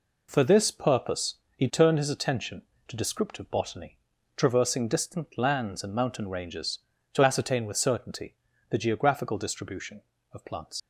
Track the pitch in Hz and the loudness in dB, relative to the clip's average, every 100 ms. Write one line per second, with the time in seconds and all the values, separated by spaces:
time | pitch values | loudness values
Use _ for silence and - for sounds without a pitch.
0 | _ _ _ - 131 208 - - - 123 | _ _ _ 2 6 6 4 0 2 2
1 | - - - - _ _ 127 - 160 156 | 0 -4 -4 -8 _ _ -2 6 6 6
2 | 147 139 - 131 - 92 _ _ - 110 | 0 -2 -2 -2 -4 -12 _ _ -12 -4
3 | 101 - 107 - 98 107 - 92 78 _ | -4 -2 -6 -6 -4 -4 -4 -8 -14 _
4 | _ _ _ - 139 123 120 135 117 117 | _ _ _ 0 4 4 2 0 0 -2
5 | - 175 147 - 127 143 107 90 101 107 | -2 -6 -8 -2 0 0 -4 -6 -6 -2
6 | 123 - 101 92 87 82 - - _ _ | -2 -2 -6 -6 -6 -8 -8 -8 _ _
7 | _ - 135 139 - 127 107 98 135 120 | _ 4 4 4 0 -2 -2 -2 0 0
8 | - - 82 _ _ _ _ 117 113 107 | -4 -12 -14 _ _ _ _ -2 0 2
9 | 143 139 120 101 104 - 101 95 - 107 | 2 2 -4 -4 -4 -6 -8 -10 -10 -14
10 | _ _ _ 104 - 175 - - | _ _ _ -18 -8 -10 -8 -12